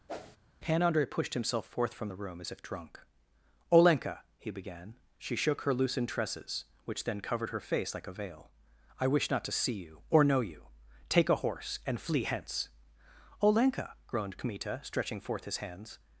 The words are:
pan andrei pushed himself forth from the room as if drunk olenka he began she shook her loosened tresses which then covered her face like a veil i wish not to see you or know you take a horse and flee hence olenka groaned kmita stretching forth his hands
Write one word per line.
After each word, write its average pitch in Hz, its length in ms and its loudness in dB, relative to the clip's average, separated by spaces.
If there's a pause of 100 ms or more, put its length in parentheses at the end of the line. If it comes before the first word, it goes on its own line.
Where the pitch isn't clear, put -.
(640)
pan 160 180 2
andrei 160 240 4
pushed - 300 -2
himself 117 320 -2
forth 120 260 0
from 104 160 -6
the 92 80 -6
room 92 240 -8
as 90 120 -8
if - 100 -10
drunk 85 380 -10 (720)
olenka 165 480 6 (180)
he 113 140 -6
began 92 440 -10 (220)
she - 180 -4
shook - 260 0
her 135 120 0
loosened 123 340 2
tresses - 580 -6 (200)
which 110 180 -4
then 104 160 -4
covered 113 300 -2
her 107 100 -4
face 113 360 -2
like 87 100 -8
a 92 60 -8
veil 90 400 -10 (480)
i 135 80 2
wish 139 240 2
not 123 140 0
to - 60 -6
see - 220 -2
you 82 380 -10
or 151 120 8
know 139 180 6
you 82 260 -8 (420)
take 165 200 6
a 156 120 4
horse - 460 -4
and 123 120 -2
flee 156 260 0
hence - 440 -4 (720)
olenka 214 520 4 (120)
groaned 101 320 -2
kmita 107 460 -4
stretching 110 360 -4
forth 110 260 -4
his - 120 -6
hands 98 400 -10 (220)